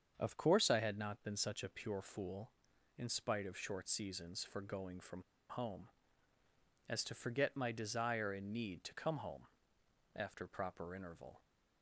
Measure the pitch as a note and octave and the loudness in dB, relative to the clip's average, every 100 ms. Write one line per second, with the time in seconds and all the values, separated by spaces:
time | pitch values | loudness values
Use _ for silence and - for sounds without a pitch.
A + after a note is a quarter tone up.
0 | _ - - - D3+ G3+ - A#2 A2 G#2 | _ -4 -2 4 8 8 8 6 4 0
1 | G#2+ G#2 A2+ G2+ A2 G#2 - - - G2 | -2 -2 -4 0 0 -2 -6 -6 -2 -2
2 | - - F#2 F#2+ A#2 _ _ _ _ - | -2 -4 -2 -4 -8 _ _ _ _ -6
3 | A#2+ - - G#2 G2 F2+ - F#2+ - - | -2 0 2 2 0 -4 -4 -2 0 0
4 | G2+ F#2 E2+ F2+ - G#2+ G2 G2 F#2+ F2+ | 0 -4 -6 -6 -4 -6 -4 -4 -4 -6
5 | - F#2 - _ - - A#2+ F#2 - _ | -8 -10 -10 _ -8 -2 -2 -4 -12 _
6 | _ _ _ _ _ _ _ - - A#2 | _ _ _ _ _ _ _ -18 -2 0
7 | - - B2+ A#2+ C#3 C#3 A#2+ A2+ G#2+ A#2 | 0 -2 0 4 4 4 0 0 0 2
8 | A#2 A2+ G#2 G2 G2 A2+ A2 E2+ - - | 2 2 2 0 -2 -2 -2 -4 -8 -2
9 | D#3+ D3 G2 C#2 B1 _ _ _ _ _ | 0 0 -4 -6 -14 _ _ _ _ _
10 | _ - G2+ - F2+ - F#2 - F2 F#2+ | _ -4 -4 -4 -8 -2 -2 -2 -6 -4
11 | F2+ E2 C2 - _ _ _ _ | -8 -10 -12 -14 _ _ _ _